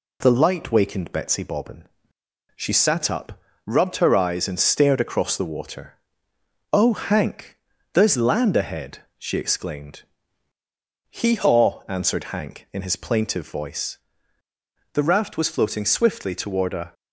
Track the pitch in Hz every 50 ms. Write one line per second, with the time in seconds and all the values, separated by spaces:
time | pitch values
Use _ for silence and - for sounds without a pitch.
0 | _ _ _ _ - 131 123 120 151 180 190 170 - - 113 110 98 - - 95
1 | 87 - - 80 - - - - 90 - 80 73 71 - - 82 - _ _ _
2 | _ _ _ _ _ _ _ _ _ _ _ - - - 107 - - 156 156 170
3 | - - 92 78 - - - _ _ _ _ _ _ - 113 143 180 185 - -
4 | 180 156 117 98 92 90 87 92 - 101 92 87 - - - - 143 143 135 123
5 | 117 - - 101 92 - - - 95 82 78 71 65 - - 71 71 - _ _
6 | _ _ _ _ _ _ _ _ _ _ _ _ _ _ - 185 220 247 208 -
7 | - - 208 214 170 107 - - - - _ _ _ _ _ _ _ _ _ 170
8 | 208 214 - 131 117 117 147 226 254 214 135 104 92 - 90 80 69 69 - -
9 | _ _ _ _ - - - 85 - - - - - 90 76 73 73 71 67 -
10 | - _ _ _ _ _ _ _ _ _ _ _ _ _ _ _ _ _ _ _
11 | _ _ _ - - 233 233 - - 151 120 117 117 104 - - - - 98 92
12 | 92 - - 87 - - - 90 76 67 - - - _ - 101 87 92 - -
13 | - - 120 110 110 - - 92 80 - - 73 76 73 - - - - - _
14 | _ _ _ _ _ _ _ _ _ _ _ _ _ _ _ _ _ _ _ 147
15 | 143 151 180 208 214 - - - 156 - - - 113 107 - 107 104 - - -
16 | 233 226 - - - 98 90 - - 104 95 95 92 92 95 87 85 85 _ _
17 | _ _